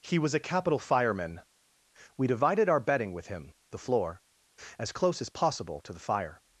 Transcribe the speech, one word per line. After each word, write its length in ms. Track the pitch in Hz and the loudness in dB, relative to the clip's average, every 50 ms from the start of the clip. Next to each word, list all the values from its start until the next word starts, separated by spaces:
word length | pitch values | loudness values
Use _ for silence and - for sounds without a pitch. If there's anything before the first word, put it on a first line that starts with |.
| - | -2
He 140 | - 180 | 0 0
was 160 | 170 151 147 147 | 2 2 2 0
a 60 | 151 | 0
capital 400 | - - 180 185 - 175 156 120 | -2 0 -2 0 2 2 0 0
fireman; 600 | - - 139 127 123 113 104 95 87 82 82 80 - _ _ _ _ _ _ _ _ _ _ - - - _ | 2 4 4 4 4 4 2 0 -4 -6 -8 -12 -16 _ _ _ _ _ _ _ _ _ _ -20 -20 -18 _
we 80 | - 135 | 0 2
divided 420 | 123 127 113 139 156 196 208 220 | 2 4 4 4 2 4 4 4
our 120 | 180 160 143 | 4 4 2
bedding 340 | 113 - 139 131 110 98 87 | 2 2 0 0 0 -4 -6
with 140 | 87 - | -8 -8
him, 260 | - 101 85 73 69 - _ _ _ | -8 -10 -10 -10 -14 -20 _ _ _
the 80 | - | -14
floor, 460 | 92 - - 127 117 92 82 87 - _ _ _ _ _ _ _ - - - - - | -10 -2 0 2 2 2 0 -4 -10 _ _ _ _ _ _ _ -20 -20 -16 -10 -8
as 120 | 113 104 | -8 -8
close 300 | - - 185 180 170 - | -2 0 0 0 0 -2
as 80 | - - | -8 -8
possible 500 | _ - 175 156 - - 95 85 78 73 | _ 0 0 0 0 -2 -8 -10 -10 -12
to 120 | - - 92 | -12 -14 -14
the 120 | 78 - | -10 -4
fire. 360 | - 107 101 92 78 - - _ _ _ _ | -2 -2 -2 -2 -4 -10 -16 _ _ _ _